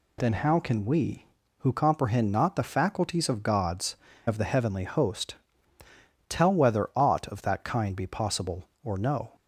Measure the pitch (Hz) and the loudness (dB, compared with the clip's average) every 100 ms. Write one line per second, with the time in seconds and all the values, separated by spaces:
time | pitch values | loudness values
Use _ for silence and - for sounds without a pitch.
0 | _ - 120 107 151 165 - 110 101 165 | _ -2 0 2 2 0 0 -2 0 0
1 | 107 - _ _ _ _ 135 - 156 156 | 0 -4 _ _ _ _ -2 2 2 2
2 | 123 120 107 104 165 - 123 - 175 - | 2 2 2 2 2 0 -2 0 0 0
3 | 175 170 156 113 107 104 90 90 - - | -2 0 -2 -2 0 0 0 -4 -6 -10
4 | - - - 110 110 135 117 98 90 - | -20 -4 -4 -2 0 0 0 -4 -4 0
5 | 117 90 - - _ _ _ _ - - | 0 -2 -10 -12 _ _ _ _ -20 -20
6 | _ _ _ - 175 190 127 107 - - | _ _ _ 2 2 6 4 4 -2 2
7 | 139 82 - 101 104 95 - 120 104 95 | 2 2 -2 -6 -4 -4 -2 -2 -2 -4
8 | 92 - 107 - 90 87 - _ 120 95 | -8 -4 -4 -2 -4 -8 -12 _ -6 -4
9 | 120 143 117 _ | -2 -2 -6 _